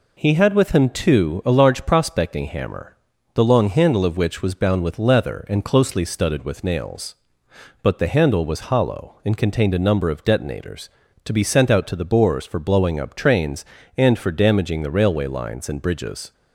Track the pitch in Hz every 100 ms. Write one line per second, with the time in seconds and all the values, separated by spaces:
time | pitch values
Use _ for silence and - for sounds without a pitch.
0 | _ _ 151 156 202 202 190 156 131 -
1 | - 123 80 87 127 127 139 127 - 165
2 | - - 82 76 71 78 60 50 - _
3 | _ _ _ - 117 123 104 92 170 110
4 | 92 85 82 - 95 90 98 92 85 -
5 | 113 127 - 52 - 101 - 135 131 95
6 | 85 - 85 73 67 71 95 82 50 50
7 | - _ _ _ _ - - _ 104 -
8 | 85 147 160 95 80 76 - 127 71 -
9 | - _ 101 110 110 107 104 90 95 104
10 | 85 73 - 107 71 53 50 50 - _
11 | _ _ - 107 101 139 127 101 - 87
12 | 85 113 107 67 - 87 78 98 92 78
13 | 64 - 147 113 76 71 - - _ -
14 | 131 113 95 80 104 104 85 80 73 87
15 | 107 78 69 65 57 62 - 71 87 80
16 | 57 50 - _ _